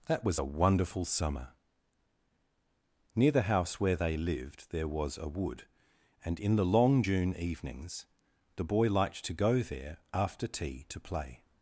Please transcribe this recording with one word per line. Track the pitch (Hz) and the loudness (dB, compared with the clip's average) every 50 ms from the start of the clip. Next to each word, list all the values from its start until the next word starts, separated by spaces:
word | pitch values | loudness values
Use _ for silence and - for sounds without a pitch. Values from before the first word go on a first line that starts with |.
| _ | _
That | - 160 - - | -2 -2 0 0
was | 104 82 | 0 0
a | 76 69 | 0 -2
wonderful | 69 71 76 87 95 98 92 92 - - 95 87 | -4 0 2 4 4 6 4 2 0 -2 -6 -6
Summer! | - - - 82 76 71 65 64 - _ _ _ _ _ _ _ _ _ _ _ _ _ _ _ _ _ _ _ _ _ _ _ _ _ _ _ _ _ _ _ _ _ | -4 -2 -2 -2 -2 -2 -4 -8 -12 _ _ _ _ _ _ _ _ _ _ _ _ _ _ _ _ _ _ _ _ _ _ _ _ _ _ _ _ _ _ _ _ _
Near | 104 123 151 | 4 4 6
the | 135 139 98 87 | 6 4 2 4
house | 110 92 87 - - - | 2 2 2 0 -2 0
where | 101 95 90 | 2 2 2
they | 80 85 82 80 | 2 2 0 0
lived | 78 82 87 80 65 64 73 - - - _ | 0 0 0 -2 -2 -4 -10 -14 -18 -14 _
there | - 80 80 | -4 -4 -2
was | 76 73 78 76 71 - | -2 -2 -2 -2 -4 -4
a | - 82 | -6 -10
wood, | 76 73 95 95 69 60 - - _ _ _ _ _ _ _ _ _ _ _ | -8 -4 -4 -4 -4 -6 -8 -16 _ _ _ _ _ _ _ _ _ _ _
and | - 85 87 87 | -6 -6 -4 -2
in | 104 101 107 | 2 2 2
the | 107 95 | 4 4
long | 90 98 113 120 127 139 131 | 4 6 6 6 6 4 4
June | 104 98 98 92 90 92 90 | 2 2 2 2 2 0 -2
evenings | 82 87 87 82 - - 67 62 64 80 85 - - - _ _ _ _ _ _ _ _ _ _ | -2 -4 -6 -6 -6 -8 -10 -10 -10 -12 -12 -12 -14 -16 _ _ _ _ _ _ _ _ _ _
the | - 90 | -8 -4
Boy | 80 104 107 117 113 | 0 2 2 2 4
liked | 98 98 98 - - - - | 4 2 2 0 -2 -10 -10
to | - 82 | -10 -4
go | - 98 110 123 127 117 | 0 2 2 2 2 0
there | - 69 65 67 73 85 - _ _ - | -4 -8 -10 -8 -12 -12 -14 _ _ -2
after | 95 101 92 - - - | -2 -2 -2 -2 -8 -8
tea | 113 - - 85 69 65 65 69 _ | -8 -6 -6 -6 -6 -6 -10 -12 _
to | - - | -16 -14
play. | - - 92 78 71 65 64 - _ _ _ _ | -10 -6 -6 -6 -6 -8 -14 -20 _ _ _ _